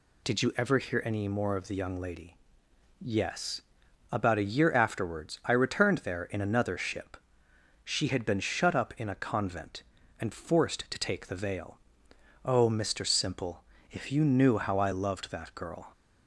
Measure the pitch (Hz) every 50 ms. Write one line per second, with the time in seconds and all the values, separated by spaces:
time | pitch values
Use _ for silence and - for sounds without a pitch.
0 | _ _ _ _ _ - 113 - - 123 - - 120 - 135 127 - - - 117
1 | - 117 110 107 104 101 101 101 104 101 101 95 92 - 101 92 92 92 95 90
2 | 92 90 85 85 80 87 - _ _ _ _ _ _ _ _ _ _ _ _ _
3 | 180 131 110 107 92 85 - - - - - - _ _ _ _ _ _ _ _
4 | _ _ - 113 - 117 110 104 101 101 107 139 160 165 147 123 113 104 - -
5 | 98 85 82 78 78 - - - - - 120 123 131 131 - - 202 208 185 -
6 | - 98 90 87 87 - - 101 101 98 107 123 120 - 90 - - - - -
7 | - _ - - _ _ _ _ _ _ _ _ _ _ _ _ _ - - -
8 | 151 131 131 127 110 - 104 98 - - - - 180 175 175 135 110 - - -
9 | 117 104 92 - - - - 107 101 92 90 - - - - - - _ _ _
10 | - - _ - 113 110 - - - - 165 170 139 95 - - - - - -
11 | - - 98 - - - 95 90 104 98 95 87 82 - - _ _ _ _ _
12 | _ _ - _ _ - - _ - 135 127 123 120 113 110 110 107 - - -
13 | 95 - - - - 95 90 - 95 87 85 - _ - - - _ _ - -
14 | - - 135 147 156 147 127 127 135 135 113 101 - - 98 98 98 98 92 92
15 | 98 98 95 - - - - 85 80 - _ - 90 82 82 82 - - - _
16 | _ _ _ _ _